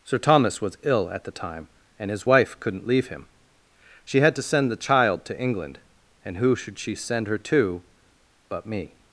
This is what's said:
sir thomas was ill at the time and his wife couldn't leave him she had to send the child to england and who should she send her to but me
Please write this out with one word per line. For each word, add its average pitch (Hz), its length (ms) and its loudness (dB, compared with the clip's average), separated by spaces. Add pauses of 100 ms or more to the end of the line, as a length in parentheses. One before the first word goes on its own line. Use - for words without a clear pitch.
sir - 140 -2
thomas 139 440 4
was 98 220 -6
ill 110 280 0
at 92 140 -10
the 98 60 -10
time 80 360 -10 (320)
and 101 100 -6
his 104 180 -4
wife 127 340 4
couldn't 95 280 -6
leave 127 200 2
him 71 200 -14 (800)
she 135 160 2
had 156 160 4
to 135 60 -6
send 139 280 0
the 107 60 -4
child 120 480 2
to - 140 -10
england 98 400 -4 (460)
and 92 120 -8
who 123 180 2
should 101 240 -10
she 107 160 -6
send 113 320 -4
her 107 100 -2
to 98 460 0 (680)
but 92 160 -6
me 101 340 -8 (140)